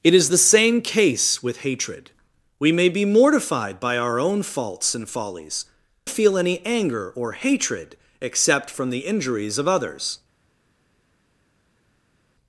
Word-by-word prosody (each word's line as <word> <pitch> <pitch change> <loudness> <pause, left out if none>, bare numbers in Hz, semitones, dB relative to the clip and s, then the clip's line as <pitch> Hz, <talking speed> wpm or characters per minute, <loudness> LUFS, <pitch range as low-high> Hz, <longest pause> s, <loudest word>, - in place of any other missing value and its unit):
It 165 +2 +6
is 180 -2 +5
the 180 - +2
same 220 +6 +7
case 220 - +2
with 120 0 -6
hatred. 135 -3 -6 0.5
We 150 +2 +3
may 175 +2 +3
be 195 +3 0
mortified 210 - +2
by 125 0 -1
our 120 0 -2
own 195 +10 -1
faults 200 -9 -3
and 115 -3 -10
follies; 90 -7 -8 0.4
feel 210 -4 +1
any 180 0 -2
anger 210 - -3
or 120 -2 -6
hatred 280 - -3 0.2
except - - +1
from 130 -3 -6
the 125 +6 -7
injuries 125 - -3
of 145 - -3
others. 185 0 -3
180 Hz, 135 wpm, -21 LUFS, -, 0.5 s, same